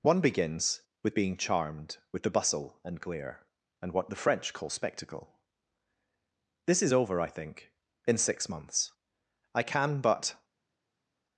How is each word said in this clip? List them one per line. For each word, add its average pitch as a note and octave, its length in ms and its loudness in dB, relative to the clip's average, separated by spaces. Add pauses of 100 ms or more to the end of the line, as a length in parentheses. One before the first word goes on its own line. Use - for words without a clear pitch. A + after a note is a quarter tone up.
One E3+ 180 6
begins F2 640 0 (220)
with G#2+ 120 0
being F#2+ 220 2
charmed D#2 600 -2 (160)
with F#2 100 -6
the A2 60 2
bustle D2 560 -2
and F2 160 -8
glare, D2 440 -8 (360)
and F2+ 100 -6
what F2+ 160 0
the G2+ 80 -10
French - 380 0
call - 160 -8
spectacle; - 580 -8 (1400)
this F3 160 4
is C#3+ 120 4
over, G2+ 280 4
I D#2+ 60 2
think, - 460 -12 (340)
in A#2 100 4
six - 320 -2
months. - 440 -6 (600)
I A#2 80 2
can C#3+ 380 0
but - 380 2 (1000)